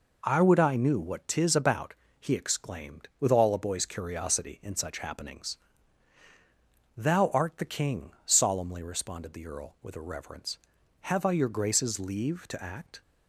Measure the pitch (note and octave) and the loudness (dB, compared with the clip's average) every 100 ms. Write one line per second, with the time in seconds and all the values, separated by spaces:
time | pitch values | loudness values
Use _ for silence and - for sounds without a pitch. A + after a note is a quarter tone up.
0 | _ _ - C#3+ F#3 E3+ D#3 B2+ C3+ B2 | _ _ 0 6 8 8 6 4 2 2
1 | D#2+ E2+ - - E3 D3+ C#3 A2 - - | -2 -8 -4 0 2 4 4 0 -4 -16
2 | _ _ - A2 - - - F2 D2 D2+ | _ _ -4 -2 -2 -6 -6 -12 -12 -16
3 | - _ C3 A#2+ A2 G2+ G2+ F#2 - - | -20 _ 4 6 6 4 -2 -2 -4 -6
4 | F2 E2+ F2+ - - - F2 E2+ E2 - | -6 -6 -2 -2 -2 -12 -8 -6 -6 -8
5 | D#2+ D#2 C#2+ C2 - - _ _ _ _ | -10 -10 -14 -12 -12 -14 _ _ _ _
6 | _ _ - _ _ _ _ _ _ - | _ _ -20 _ _ _ _ _ _ -4
7 | B2 F3+ F#3+ C3 E3 - E3 - C#3+ G#2 | 2 4 4 2 0 -4 -8 -2 -2 -2
8 | C2+ _ - - A2 F#2+ F2+ F2+ E2+ F2+ | -8 _ 2 4 4 0 -4 -8 -8 -8
9 | - E2+ D#2+ D#2+ E2 C#2+ C#2+ _ - E2 | -8 -10 -12 -12 -12 -12 -14 _ -14 -12
10 | E2 D2+ - D#2 - - _ _ _ _ | -10 -10 -12 -12 -10 -10 _ _ _ _
11 | - F#3 F#3+ F3 B2+ G#2+ G#2 - B2 G#2 | -2 0 2 2 0 0 0 2 0 -4
12 | F#2+ G2 B2+ F3 - - F2+ G2 - - | -4 -2 -2 -4 -10 -10 -8 -12 -14 -20
13 | _ _ | _ _